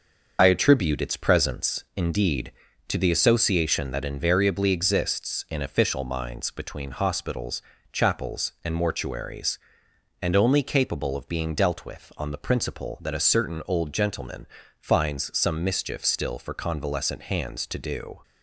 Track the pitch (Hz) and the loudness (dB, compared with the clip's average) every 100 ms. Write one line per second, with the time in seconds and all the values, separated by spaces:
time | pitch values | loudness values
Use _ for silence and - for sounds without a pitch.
0 | _ _ _ - 95 90 - 135 80 71 | _ _ _ 6 6 8 6 6 4 0
1 | 69 - - 90 71 57 - - - - | -2 -2 4 4 4 -2 -6 -6 -8 -2
2 | 85 82 95 67 57 _ _ _ - 95 | 0 2 2 0 -4 _ _ _ -6 0
3 | 90 85 123 117 - 92 80 - 69 67 | 2 4 4 4 2 2 2 -2 -2 -2
4 | 69 69 85 92 101 92 101 90 - 98 | -2 -2 2 4 4 2 2 2 2 0
5 | - - - - - 78 71 - 110 67 | 0 -4 -6 -10 -6 -6 -2 0 0 0
6 | 65 64 60 57 - - - 73 69 - | -4 -4 -4 -6 -8 -8 -8 -8 -8 -2
7 | 98 - - 64 60 - _ _ _ - | -2 -2 -6 -6 -6 -8 _ _ _ 0
8 | 107 - 64 55 - _ 82 82 85 - | 0 0 -6 -6 -8 _ -4 0 0 -2
9 | 71 60 52 55 - - _ _ _ _ | -6 -6 -8 -6 -6 -8 _ _ _ _
10 | _ _ 90 95 117 143 135 139 127 76 | _ _ 2 4 6 4 2 0 0 -2
11 | 69 69 - 82 80 78 95 87 - - | -2 -4 -4 -4 -2 2 2 0 -10 -14
12 | - - 76 73 - 123 - - 60 55 | -18 -8 -6 -6 0 0 0 -6 -8 -6
13 | 80 73 - 117 101 80 - 87 80 73 | -4 0 2 2 0 -6 -2 0 0 0
14 | 104 - 62 - 57 - - _ - 101 | -2 -2 -10 -10 -14 -20 -20 _ 0 2
15 | 78 71 - - 92 80 92 90 - 58 | 2 -2 -6 -2 0 0 -2 -2 -6 -4
16 | - - 69 62 - 71 85 78 71 71 | -4 -2 -4 -4 -8 -6 -4 -2 -2 -2
17 | - 69 - 95 62 53 - 73 73 67 | -4 -6 -4 -4 -4 -8 -8 -6 -4 -6
18 | - - _ _ | -6 -14 _ _